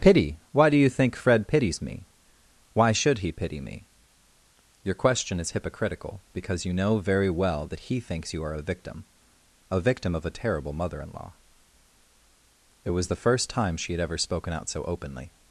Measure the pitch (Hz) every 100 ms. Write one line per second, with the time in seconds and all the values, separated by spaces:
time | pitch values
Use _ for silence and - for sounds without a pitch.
0 | 190 180 73 76 _ 135 151 147 139 -
1 | 127 - - 117 104 - 101 - - -
2 | - _ _ _ _ _ _ 107 113 107
3 | 147 120 90 - - 73 65 - - _
4 | _ _ _ _ _ _ _ _ 98 92
5 | 131 123 - 92 82 101 - - 104 87
6 | - 98 _ - - 90 92 90 98 110
7 | 95 98 98 82 92 76 78 - - 123
8 | - - - 82 76 78 76 - - -
9 | - _ _ _ _ _ _ 95 98 131
10 | 92 85 80 - 117 82 71 76 87 76
11 | 76 78 - - _ _ _ _ _ _
12 | _ _ _ _ _ _ _ _ 95 90
13 | 90 90 117 127 - - 101 82 - 85
14 | 82 82 - 87 87 82 - 78 82 87
15 | 71 65 - _ _